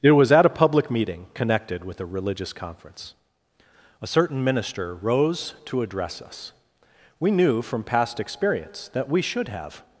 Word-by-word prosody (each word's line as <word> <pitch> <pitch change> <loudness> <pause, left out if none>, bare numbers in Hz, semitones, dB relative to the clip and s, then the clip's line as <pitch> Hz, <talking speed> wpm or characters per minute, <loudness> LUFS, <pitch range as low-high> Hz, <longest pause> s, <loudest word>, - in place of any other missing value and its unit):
It 145 - +9
was 140 -2 +7
at 165 +3 +10
a - - -6
public 150 -2 +4
meeting 95 -7 -3
connected 110 -7 -2
with 95 -2 -11
a 95 - -7
religious 95 0 -5
conference. 85 -2 -14 0.9
A - - -9
certain 160 -5 +1
minister 120 -8 -2
rose 150 - 0
to 125 -2 -2
address 115 - -7
us. - - -14 0.7
We 180 - +2
knew 180 - +3
from 115 -1 -6
past 120 0 -1
experience 200 - -4
that 130 +2 -3
we 175 +5 +2
should 240 +7 -3
have - - -11
125 Hz, 160 wpm, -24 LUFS, 100-155 Hz, 0.9 s, at